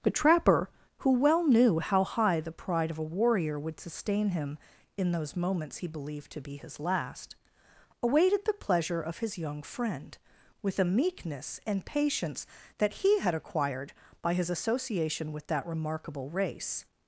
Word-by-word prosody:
The - - +4
trapper, 320 +2 +5 0.3
who 265 - +3
well 300 +6 +5
knew 235 - +7
how 190 +3 +3
high 195 -4 +2
the 160 +1 -6
pride 165 -1 -2
of 165 - -6
a 160 - -3
warrior 170 -3 +1
would 160 +1 -7
sustain 205 +5 -2
him, 150 -5 -3 0.4
in 185 -3 +1
those 160 -4 -3
moments 175 -4 -2
he 175 - -5
believed 150 -1 -8
to 155 - -8
be 140 +1 -10
his 145 - -12
last, 180 +5 -3 0.7
awaited 360 +11 +4
the 430 - +2
pleasure 175 - 0
of 165 +1 -7
his 225 -4 -3
young 150 -3 -5
friend, 235 +9 -5 0.5
with 195 -1 -2
a 190 - +5
meekness 175 - -1
and 200 -3 -1
patience 290 -1 -1 0.3
that 210 -1 +1
he 405 +1 +4
had 175 - +1
acquired 140 -3 -3 0.3
by 170 +1 +1
his 180 -1 0
association 175 -6 -1
with 150 0 -9
that 155 0 -2
remarkable 155 -3 -5
race. 185 +2 -3
175 Hz, 165 wpm, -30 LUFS, 155-225 Hz, 0.7 s, knew